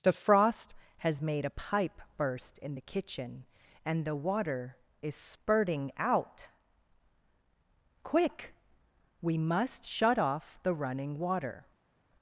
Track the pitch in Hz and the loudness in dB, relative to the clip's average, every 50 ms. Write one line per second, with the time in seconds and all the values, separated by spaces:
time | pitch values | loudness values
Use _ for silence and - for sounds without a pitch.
0 | - 190 175 - - - 208 196 208 226 226 - - - - - - - - - | 4 4 2 4 6 6 8 8 8 6 4 0 -10 -12 -14 -20 -20 -20 -16 -2
1 | - 165 156 135 151 156 151 147 139 139 _ - - - - 208 190 160 _ - | 0 0 0 2 -2 0 0 0 -2 -2 _ -6 -6 -2 0 0 0 -2 _ -12
2 | - - _ - 151 135 127 123 - - - - - 143 143 131 _ - - 196 | -20 -20 _ -2 -2 -2 -2 -4 -8 -12 -12 -10 -10 -8 -8 -8 _ -6 -6 -6
3 | - - - - 123 120 123 131 127 _ _ _ _ - - - _ 156 160 165 | -6 -6 -8 -8 -8 -10 -12 -14 -18 _ _ _ _ -20 -20 -10 _ -2 -2 -2
4 | 151 156 151 143 139 180 196 220 208 160 135 127 123 127 127 _ _ _ _ _ | -2 -2 -4 -2 -2 -2 -2 0 -2 -2 -4 -4 -6 -10 -14 _ _ _ _ _
5 | - 151 139 - - - - _ _ - 214 220 214 180 160 143 139 135 - - | -6 -6 -6 -6 -6 -8 -10 _ _ 2 2 4 4 2 0 -2 -4 -6 -6 -4
6 | 160 233 247 180 - - - - - - _ _ _ _ _ _ _ _ _ _ | 0 2 2 2 0 -2 -14 -20 -20 -20 _ _ _ _ _ _ _ _ _ _
7 | _ _ _ _ _ _ _ _ _ _ _ _ _ _ _ _ _ _ _ _ | _ _ _ _ _ _ _ _ _ _ _ _ _ _ _ _ _ _ _ _
8 | _ - - 330 349 294 - - - - - _ _ _ - _ _ _ _ _ | _ 2 4 4 4 4 -2 -6 -16 -16 -18 _ _ _ -20 _ _ _ _ _
9 | _ _ _ _ 170 170 165 160 160 160 170 185 240 254 - - - - - - | _ _ _ _ -2 0 0 2 2 2 2 2 0 -2 -4 -10 -8 -8 -2 2
10 | 220 226 254 254 170 135 139 151 - - - - - 185 175 151 147 127 127 135 | 2 4 4 4 2 0 0 -2 -6 -12 -20 -4 -2 -2 0 0 -2 -4 -4 -4
11 | 139 143 147 143 170 175 190 180 147 120 101 - - _ _ _ _ _ _ _ | -4 -6 -4 -4 -2 -2 -2 -2 -2 -6 -8 -10 -18 _ _ _ _ _ _ _
12 | _ _ _ _ | _ _ _ _